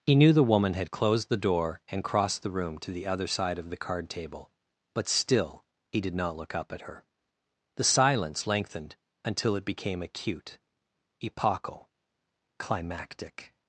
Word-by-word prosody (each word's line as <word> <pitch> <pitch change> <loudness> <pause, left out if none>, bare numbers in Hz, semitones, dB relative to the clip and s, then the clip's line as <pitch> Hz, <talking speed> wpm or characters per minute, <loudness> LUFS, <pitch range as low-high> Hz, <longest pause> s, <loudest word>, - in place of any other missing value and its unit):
He 145 - +7
knew 150 +3 +10
the 155 -1 +8
woman 105 -5 +4
had 90 -3 -4
closed 110 0 +1
the 120 - +2
door 85 -5 0
and 95 0 -4
crossed 100 -1 +1
the 105 - -5
room 85 -4 -4
to 95 - -8
the 90 +1 -7
other 95 -1 -2
side 90 0 -1
of 85 0 -10
the 90 - -8
card 90 -2 -5
table, 80 -3 -10 0.4
but - - -3
still - - +2 0.3
he 110 - 0
did 95 -2 -5
not 90 -2 -2
look 80 0 -10
up - - -5
at - - -10
her. - - -15 0.7
The - - -2
silence 130 - +4
lengthened 100 -7 -3 0.3
until 110 -4 0
it 100 - -6
became 95 -2 -4
acute, 85 - -7 0.6
epochal, - - -3 0.7
climactic. 85 +1 -7
95 Hz, 165 wpm, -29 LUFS, 85-105 Hz, 0.7 s, knew